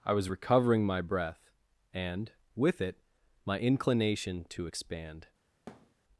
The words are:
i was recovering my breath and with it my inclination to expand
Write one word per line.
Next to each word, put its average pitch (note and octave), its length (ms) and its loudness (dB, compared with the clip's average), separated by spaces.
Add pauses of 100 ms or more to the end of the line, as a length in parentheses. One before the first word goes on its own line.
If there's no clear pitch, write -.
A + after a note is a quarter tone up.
i G#2 100 0
was G2 180 0
recovering A#2 560 4
my F#2 160 0
breath F2 500 -4 (420)
and F#2 380 -4 (240)
with B2 240 2
it F#2 220 -6 (420)
my G2 160 -2
inclination G#2+ 920 0
to F2 180 -6
expand D#2+ 640 -10 (920)